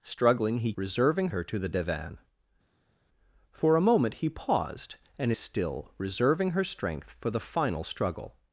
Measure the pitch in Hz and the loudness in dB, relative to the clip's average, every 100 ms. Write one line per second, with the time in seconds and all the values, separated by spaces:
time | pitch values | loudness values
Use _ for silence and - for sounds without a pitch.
0 | - - 120 120 110 117 113 98 95 - | -14 2 4 4 2 0 -2 -2 -4 2
1 | 131 170 185 90 87 107 90 90 85 78 | 2 2 -2 -2 -2 -2 0 -2 -2 -4
2 | 78 76 _ _ _ _ _ _ _ _ | -6 -12 _ _ _ _ _ _ _ _
3 | _ _ _ _ _ - 160 160 196 233 | _ _ _ _ _ 0 2 4 6 4
4 | 113 - 160 - - 151 73 - - - | 4 0 -4 -4 0 0 0 -8 -14 -18
5 | _ - 123 113 - 107 85 67 - - | _ -4 0 0 -2 -2 -2 -4 -10 -8
6 | 98 95 123 160 190 175 190 - 90 76 | -6 2 2 2 0 0 -4 -4 -4 -4
7 | - - 117 107 - - 139 80 85 - | -10 -6 -4 -4 -4 -2 0 -2 -6 -2
8 | 98 85 - _ _ | -2 -2 -12 _ _